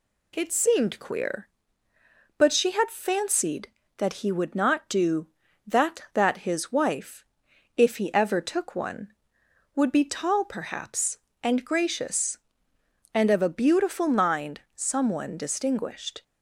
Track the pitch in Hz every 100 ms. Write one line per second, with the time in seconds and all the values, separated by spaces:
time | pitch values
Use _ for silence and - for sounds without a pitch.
0 | _ _ _ - 330 - - 440 214 -
1 | - - 57 - - _ _ _ _ _
2 | _ _ _ _ 294 - 370 381 453 -
3 | - 381 403 - 165 147 - _ _ -
4 | 196 - 202 180 170 185 214 311 _ 196
5 | 175 160 160 _ _ _ - 226 311 -
6 | - - 190 - - 170 - 262 285 143
7 | - - _ _ _ _ _ - 240 -
8 | 196 196 208 185 170 359 359 - - -
9 | 202 _ _ _ _ _ _ - 285 294
10 | 285 - 339 415 302 175 165 - - -
11 | - - _ _ 233 247 247 320 339 -
12 | - - - - _ _ _ _ _ _
13 | _ 220 214 202 185 160 262 349 381 -
14 | 330 233 175 156 147 - _ - - 269
15 | 254 160 143 160 147 - 269 247 - -
16 | - - _ _